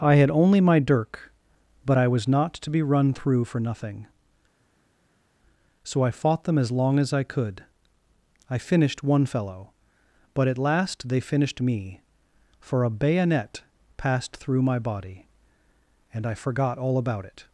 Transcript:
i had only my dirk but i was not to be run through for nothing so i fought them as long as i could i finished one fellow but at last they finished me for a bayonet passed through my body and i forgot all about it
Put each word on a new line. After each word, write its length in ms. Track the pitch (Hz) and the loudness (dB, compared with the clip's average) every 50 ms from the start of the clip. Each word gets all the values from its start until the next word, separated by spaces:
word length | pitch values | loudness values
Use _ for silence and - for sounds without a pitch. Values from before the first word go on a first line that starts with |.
| 151 | 6
i 120 | 147 143 | 6 6
had 160 | 143 139 135 | 6 6 6
only 300 | 156 151 170 190 202 202 | 4 4 4 6 6 6
my 180 | 185 175 165 156 | 6 6 6 4
dirk 520 | 135 135 143 120 110 _ - - - - _ _ _ _ _ _ _ _ _ _ _ | 4 4 2 2 2 _ -12 -20 -20 -20 _ _ _ _ _ _ _ _ _ _ _
but 140 | 131 135 | 2 2
i 100 | 131 127 | 4 4
was 220 | 123 123 120 104 131 | 2 2 0 0 2
not 240 | 135 139 151 170 | 2 2 0 -2
to 180 | - - - 156 | -6 -12 -8 -4
be 100 | 151 165 | -2 -2
run 320 | 156 139 143 143 139 139 | 0 2 2 2 2 2
through 300 | 131 - - 143 131 120 | 0 0 0 0 0 0
for 160 | 120 - - 120 | 0 -2 -4 -4
nothing 480 | 113 117 110 - - 107 101 101 104 _ _ _ _ _ _ _ _ _ _ _ _ _ _ _ _ _ _ _ _ _ _ _ _ _ _ _ _ _ _ _ _ _ _ _ _ | -4 -4 -6 -8 -10 -12 -12 -14 -16 _ _ _ _ _ _ _ _ _ _ _ _ _ _ _ _ _ _ _ _ _ _ _ _ _ _ _ _ _ _ _ _ _ _ _ _
so 200 | - - 143 131 | -6 -2 0 0
i 80 | 123 | 0
fought 320 | 117 - - 156 160 - _ | -2 -2 0 0 0 0 _
them 140 | - 165 | -2 0
as 120 | 147 127 110 | 0 0 0
long 300 | 123 127 127 131 139 143 | -2 -2 0 2 2 0
as 140 | 143 123 151 | 0 0 -2
i 100 | 139 131 | -4 -4
could 400 | - - 143 120 104 98 - - _ _ _ _ _ _ _ _ _ _ _ _ _ _ _ _ _ | -4 -4 -4 -4 -4 -8 -14 -20 _ _ _ _ _ _ _ _ _ _ _ _ _ _ _ _ _
i 80 | 127 | -8
finished 440 | 123 - - 185 170 151 131 - - | -8 -2 0 2 4 4 2 0 -4
one 240 | - 139 143 143 139 | 0 2 2 2 2
fellow 460 | 131 - 120 104 98 92 92 98 - _ _ _ _ _ _ _ _ _ _ _ _ _ | 0 -2 -6 -6 -6 -12 -16 -18 -20 _ _ _ _ _ _ _ _ _ _ _ _ _
but 140 | 135 131 131 | -2 0 0
at 100 | 127 123 | 0 -2
last 500 | 135 143 156 175 190 185 - _ - 123 | -2 0 0 0 -2 -4 -6 _ -6 -2
they 120 | 131 127 | -2 -2
finished 420 | - - 147 139 147 127 - - | -2 0 0 0 0 0 -2 -4
me 400 | 123 123 120 107 95 92 90 - _ _ _ _ _ _ _ _ _ _ _ _ | -2 -2 -2 -4 -6 -12 -16 -18 _ _ _ _ _ _ _ _ _ _ _ _
for 240 | _ - 139 127 | _ -4 -2 0
a 80 | 123 117 | 0 0
bayonet 720 | 110 101 139 147 165 180 180 170 160 135 104 - - - _ _ _ _ _ _ _ - | -2 0 0 0 2 2 2 2 0 0 -2 -6 -14 -20 _ _ _ _ _ _ _ -6
passed 400 | - 143 127 127 - - - - | -2 -2 -2 -2 -4 -8 -16 -12
through 260 | - 143 131 131 131 | -6 -2 0 0 0
my 160 | 131 127 123 | 0 0 -2
body 480 | 110 120 107 98 92 95 95 95 - _ _ _ _ _ _ _ _ _ _ _ _ _ _ _ _ _ | -4 -6 -6 -8 -10 -14 -18 -20 -20 _ _ _ _ _ _ _ _ _ _ _ _ _ _ _ _ _
and 140 | - 113 110 | -10 -6 -6
i 80 | 117 107 | -6 -6
forgot 460 | - - 139 120 131 135 127 120 - | -6 -6 -6 -2 -2 -2 -2 -2 -4
all 180 | 127 131 127 131 | -2 -2 0 0
about 260 | 120 123 113 101 98 | 0 -2 -4 -6 -8
it 220 | - _ - - _ | -12 _ -20 -20 _